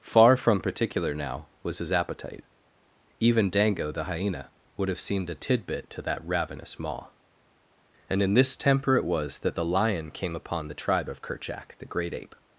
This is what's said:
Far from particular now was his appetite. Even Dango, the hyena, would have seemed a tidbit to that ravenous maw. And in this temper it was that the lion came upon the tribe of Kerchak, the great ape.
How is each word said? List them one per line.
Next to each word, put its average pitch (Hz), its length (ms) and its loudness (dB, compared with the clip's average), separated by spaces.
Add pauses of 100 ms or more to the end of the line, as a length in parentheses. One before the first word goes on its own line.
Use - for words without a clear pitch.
Far 117 340 8
from 104 240 2
particular 90 540 -2
now 73 340 -6 (160)
was 87 140 -4
his 82 140 -4
appetite. - 520 -2 (760)
Even 113 300 4
Dango, 95 420 2
the 76 140 -4
hyena, 87 460 -4 (240)
would 95 140 0
have 90 100 -4
seemed 95 300 -2
a 82 60 -6
tidbit 80 560 -4
to - 100 -10
that 78 240 -6
ravenous 82 540 -4
maw. - 320 -8 (960)
And 98 120 2
in 98 120 4
this 127 240 4
temper 139 400 2
it 82 80 0
was 78 340 -2
that 85 160 -2
the 85 80 -2
lion 87 480 0
came 85 240 -6
upon 82 320 -6
the 76 80 -10
tribe 87 340 -2
of 67 140 -8
Kerchak, - 560 -10
the - 80 -14
great 87 280 -4
ape. - 200 -10 (240)